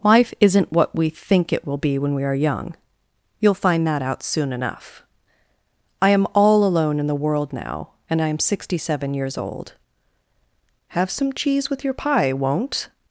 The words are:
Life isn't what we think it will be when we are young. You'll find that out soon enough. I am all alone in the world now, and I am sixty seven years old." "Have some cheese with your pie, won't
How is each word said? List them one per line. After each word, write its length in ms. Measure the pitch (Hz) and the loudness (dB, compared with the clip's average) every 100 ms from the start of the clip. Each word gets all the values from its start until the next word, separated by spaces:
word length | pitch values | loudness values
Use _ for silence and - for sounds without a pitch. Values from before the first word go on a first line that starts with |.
Life 300 | 208 226 240 - | 6 4 4 4
isn't 340 | 202 196 - | 4 4 2
what 220 | 165 - | 2 2
we 140 | 165 160 | 0 -2
think 440 | - - 185 170 | -4 0 0 2
it 140 | - 147 | -4 -4
will 100 | 143 | -4
be 220 | 147 139 | -2 0
when 160 | 143 | -2
we 80 | 139 | -2
are 120 | 139 | -2
young. 400 | 135 147 120 - - _ _ _ _ _ _ | 0 0 -2 -8 -14 _ _ _ _ _ _
You'll 140 | 208 | 0
find 320 | 190 190 165 | 2 0 2
that 160 | 160 147 | 0 0
out 220 | 131 135 | -4 -6
soon 280 | - 170 139 | -4 -4 -4
enough. 520 | 123 127 - - - _ _ _ _ _ _ _ _ _ _ | -4 -6 -6 -20 -20 _ _ _ _ _ _ _ _ _ _
I 80 | 196 | 2
am 180 | 202 196 | 4 2
all 300 | - 208 214 | 4 4 4
alone 360 | 202 170 156 147 | 4 2 0 0
in 80 | 147 | -2
the 80 | |
world 380 | 143 151 151 147 | -2 -2 -2 -4
now, 360 | 117 - 73 - _ _ | -8 -8 -10 -10 _ _
and 120 | 160 | -2
I 60 | 160 | 0
am 120 | 151 | -2
sixty 400 | - 202 - 175 | -2 -4 -4 -6
seven 340 | - 147 139 | -4 -4 -4
years 240 | 139 135 - | -4 -4 -6
old." 360 | 98 - - _ _ _ _ _ _ _ _ _ _ _ _ 170 | -8 -8 -14 _ _ _ _ _ _ _ _ _ _ _ _ -4
"Have 140 | 185 | -4
some 200 | - 269 | -4 -4
cheese 380 | 269 277 277 269 | -2 -2 -2 -2
with 140 | 269 | -4
your 100 | 269 | -4
pie, 400 | 262 294 269 135 | -4 -2 0 0
won't 560 | 135 135 151 262 - - _ _ | 0 0 -2 -2 -8 -10 _ _